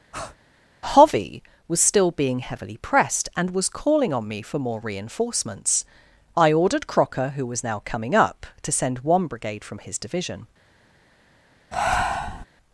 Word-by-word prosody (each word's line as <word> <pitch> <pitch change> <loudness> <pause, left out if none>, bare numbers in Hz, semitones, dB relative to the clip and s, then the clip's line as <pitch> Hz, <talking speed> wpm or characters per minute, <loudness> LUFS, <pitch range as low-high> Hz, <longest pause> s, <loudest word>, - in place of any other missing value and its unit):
Hovey 300 +2 +5 0.2
was 170 +1 0
still 185 -3 +6
being 135 -5 -2
heavily 110 -5 -11
pressed, 275 - +1
and 180 +1 -2
was 190 -1 +1
calling 295 -5 +1
on 115 -4 -3
me 105 -1 -8
for 155 - -6
more 120 -5 -5
reinforcements. 115 - -2 0.5
I 160 -2 +6
ordered 195 - +1
Crocker, 130 -1 0
who 135 -3 -6
was 120 -1 -4
now 110 -3 -5
coming 115 -1 -3
up, - - +3 0.2
to - - -6
send 125 -1 0
one 170 +5 +1
brigade 110 -3 -9
from 105 - -13
his 95 - -8
division. 165 - -7
135 Hz, 135 wpm, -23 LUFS, 115-180 Hz, 0.5 s, still